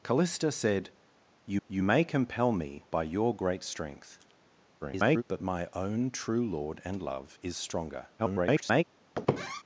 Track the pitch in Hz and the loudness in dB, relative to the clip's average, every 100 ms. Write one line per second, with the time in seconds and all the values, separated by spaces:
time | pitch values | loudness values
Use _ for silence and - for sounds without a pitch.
0 | - 127 175 - 160 135 110 98 92 _ | 4 4 4 2 0 2 2 2 -2 _
1 | _ _ _ _ - 98 - 95 98 123 | _ _ _ _ -4 -4 0 0 4 4
2 | 165 143 123 - 123 98 73 73 - 82 | 4 0 0 2 2 2 -2 -8 -4 -4
3 | 80 92 117 104 92 92 - - 78 69 | 0 0 0 2 0 -2 -6 -8 -8 -10
4 | - - _ _ _ _ _ _ 73 95 | -20 -20 _ _ _ _ _ _ -8 2
5 | 107 156 - 95 95 90 85 - 98 107 | 4 4 0 -4 -2 -2 -4 -4 -2 0
6 | 127 - - 113 117 80 73 80 90 98 | -2 -4 -2 0 0 -2 -4 -6 -6 -6
7 | 76 67 69 - 90 82 - 90 80 67 | -4 -6 -10 -10 -8 -8 -4 -4 -4 -10
8 | - - 110 95 90 147 - 123 - _ | -14 -2 0 2 2 2 4 2 2 _
9 | _ - - - - 1077 | _ -2 -2 -2 -6 -10